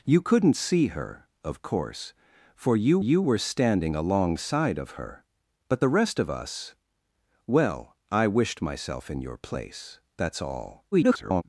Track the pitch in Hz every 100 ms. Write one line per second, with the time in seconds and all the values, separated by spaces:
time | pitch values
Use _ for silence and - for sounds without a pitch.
0 | - 170 - 233 180 120 - 175 123 78
1 | 53 52 _ _ 78 69 - 98 62 -
2 | - _ _ _ _ _ 131 113 117 185
3 | 127 170 196 110 - - 120 101 80 78
4 | 85 98 87 82 - 147 151 76 67 -
5 | 57 - _ _ _ _ _ 127 135 175
6 | 226 - 80 65 62 - - _ _ _
7 | _ _ _ _ - 135 127 67 55 _
8 | _ 104 110 107 110 - 78 69 - 62
9 | - 69 64 58 - - 50 - - -
10 | _ - 85 - 71 64 50 - _ 190
11 | 240 240 - 90